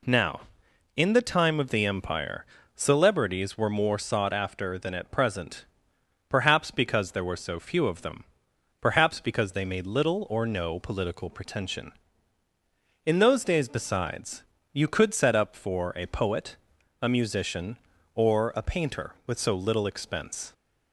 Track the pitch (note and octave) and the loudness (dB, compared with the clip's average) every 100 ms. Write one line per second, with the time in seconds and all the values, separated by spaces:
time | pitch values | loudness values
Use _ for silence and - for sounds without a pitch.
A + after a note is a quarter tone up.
0 | - B2 F2 C#2 - _ _ _ _ - | 4 4 2 -4 -16 _ _ _ _ 0
1 | F3 A#3 B3 F3+ E3 D#3 C3 A2 G#2 F#2+ | 2 2 2 2 2 2 0 2 2 0
2 | - D#2+ C#2+ - - - _ - - C#3+ | -4 -4 -4 -8 -14 -20 _ -4 2 6
3 | F#3 F#3 G#2 F#2 G2 - G#2+ G#2 G#2 G#2 | 6 4 -2 -2 -4 -2 -2 0 0 0
4 | - A2 G2 G2+ G2 - F#2+ F#2 F#2+ F2+ | -2 -2 0 -2 -6 -6 -6 -6 -6 -8
5 | - - B2 G2 E2+ - - _ _ _ | -4 0 0 0 -10 -14 -20 _ _ _
6 | _ _ _ C3+ C3+ D#3 - - A#2+ A2 | _ _ _ 2 6 4 2 -4 0 0
7 | F#2 G2+ F2+ F2+ - E2+ - F3 B2 F2+ | 0 -4 -4 -6 -6 -8 -4 0 0 -2
8 | D#2+ D#2 - _ _ _ _ _ A#2+ - | -10 -12 -18 _ _ _ _ _ 2 4
9 | D#3+ - - A#2 G2+ G2 F#2 F#2 F2+ A#2 | 2 2 -4 -2 -2 -2 -4 -4 -2 0
10 | D3+ F#3+ G#3 A2 A2+ G2 E2+ E2+ - G2 | 0 -2 -2 -2 -2 -2 -2 -4 -6 -4
11 | F2 - F2+ - G2+ A2 F#2 - - _ | -4 -4 -10 -10 -10 -6 -6 -8 -10 _
12 | _ _ _ _ _ _ _ _ _ _ | _ _ _ _ _ _ _ _ _ _
13 | - F3 A3 C4 - E3 B2+ A#2 - G2 | 0 4 6 4 2 2 2 -4 -2 -2
14 | F2 - - - _ _ _ C#3+ D3+ - | -2 -6 -12 -16 _ _ _ -2 0 4
15 | A3 - C3 A2 G#2 - G2+ F#2 F2 - | 2 4 4 4 2 -4 -4 -2 -2 -4
16 | F2 - G#2+ D#2 - - _ _ _ _ | -8 -2 0 0 -6 -20 _ _ _ _
17 | A#2+ B2 A2+ G2+ F#2+ F2 F2+ A#2+ _ _ | 0 0 0 -2 -4 -6 -8 -10 _ _
18 | _ - A2+ G#2+ A2+ A#2 - F3+ D#3 - | _ 2 4 4 0 -2 -4 -2 -4 -4
19 | D2+ - - A#2+ - F#2+ G2 A2+ G2+ - | -10 -12 -6 -2 0 0 0 0 -2 -6
20 | - E2 C#2+ - - _ _ _ _ | -8 -8 -8 -10 -12 _ _ _ _